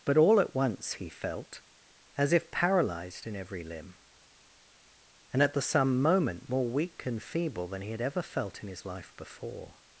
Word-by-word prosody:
But 140 +1 +3
all 200 +8 +9
at 190 - +1
once 130 -6 0
he - - -9
felt - - -8 0.6
as 140 +3 +3
if 170 -1 +3
paralysed 115 - +1
in 110 - -6
every 95 -2 -8
limb, 85 +2 -12 1.4
and 130 - +2
at 145 0 +5
the 140 - +1
some 135 -1 +3
moment 155 - +2
more 130 0 +1
weak 150 +8 -3
and 115 -4 -3
feeble 155 - -3
than 95 +1 -7
he 105 +3 -7
had 115 +1 -6
ever 140 +8 -1
felt 100 - -5
in 105 - -9
his 95 0 -11
life 95 -1 -10
before. - - -12
130 Hz, 180 wpm, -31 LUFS, 95-155 Hz, 1.4 s, all